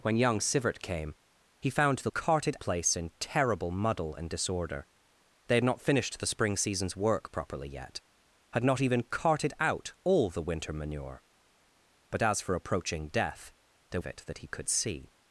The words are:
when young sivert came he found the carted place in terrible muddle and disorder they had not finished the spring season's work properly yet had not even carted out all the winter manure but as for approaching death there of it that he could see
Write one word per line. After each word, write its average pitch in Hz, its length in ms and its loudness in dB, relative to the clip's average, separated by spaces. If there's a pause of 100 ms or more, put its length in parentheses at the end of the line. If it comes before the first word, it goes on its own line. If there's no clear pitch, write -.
when 113 160 2
young 117 220 4
sivert 117 400 0
came 78 340 -4 (480)
he 139 80 0
found 139 300 2
the - 100 -2
carted 156 500 2
place 90 400 0
in 82 220 -4
terrible 101 520 0
muddle 92 440 0
and 80 160 -6
disorder 85 560 -4 (640)
they 120 80 6
had 120 120 4
not - 140 0
finished 135 360 2
the - 140 -4
spring 104 240 2
season's 95 400 -2
work 101 340 0
properly 71 380 -6
yet 65 320 -12 (540)
had 120 100 2
not 131 160 4
even 123 220 4
carted 156 580 0
out 147 320 -2 (100)
all 160 280 4
the 85 100 -4
winter 80 320 -4
manure 73 500 -6 (880)
but 98 120 0
as 107 180 2
for 92 140 -2
approaching 82 540 -2
death 95 440 -2 (380)
there 90 100 -2
of 85 80 -4
it - 200 -12
that 82 120 -8
he - 100 -14
could - 220 -6
see 73 420 -2 (180)